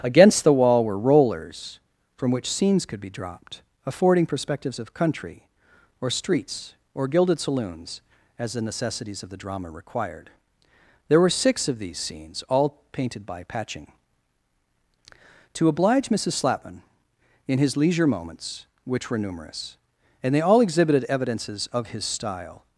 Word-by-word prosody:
Against 170 - +8
the 155 -3 +7
wall 125 -3 +5
were 105 -3 -4
rollers, 125 - +2 0.4
from 125 - -1
which 125 -1 -2
scenes 195 -3 +2
could 110 -3 -11
be 95 - -11
dropped, 90 -2 -13 0.2
affording 180 +5 +3
perspectives 145 -4 -5
of 115 - -11
country, 140 - -4 0.6
or - - -4
streets, - - -3 0.2
or 135 -1 -3
gilded 175 +1 +3
saloons, 100 - -5 0.4
as 120 -2 -6
the 120 - -5
necessities 110 -1 -6
of - - -14
the 95 - -14
drama 95 -2 -9
required. 80 +1 -9 0.8
There 155 +2 +7
were 180 +1 +6
six 260 +6 +2
of 135 -6 -3
these 90 -5 -9
scenes, 80 +3 -8
all 145 +2 +1
painted 120 -6 -6
by 90 -2 -11
Patching - - -9 1.6
(to 165 - +2
oblige 200 - +3
Missus 190 -6 0
Slapman) - - -3 0.6
in 130 -1 -1
his 140 -3 +2
leisure 165 +3 +3
moments, 85 - -5 0.2
which 125 -1 -4
were 120 - -3
numerous; 90 -7 -8 0.5
and 130 +1 0
they 150 - +4
all 210 +8 +7
exhibited 165 - +3
evidences 120 -6 -3
of 120 -2 -3
his 105 -3 -8
style. - - -6
130 Hz, 150 wpm, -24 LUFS, 105-160 Hz, 1.6 s, Against